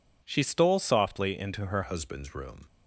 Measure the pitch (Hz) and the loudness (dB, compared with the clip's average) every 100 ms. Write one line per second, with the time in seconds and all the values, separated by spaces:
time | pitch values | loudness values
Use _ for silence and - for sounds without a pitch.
0 | _ _ - - 139 - 170 190 - 117 | _ _ -2 0 0 4 4 4 4 4
1 | 98 - 98 95 101 98 95 101 92 87 | 4 0 -2 -2 -6 -4 -2 -2 -2 -6
2 | 76 67 69 71 65 - - _ | -6 -10 -10 -10 -12 -14 -20 _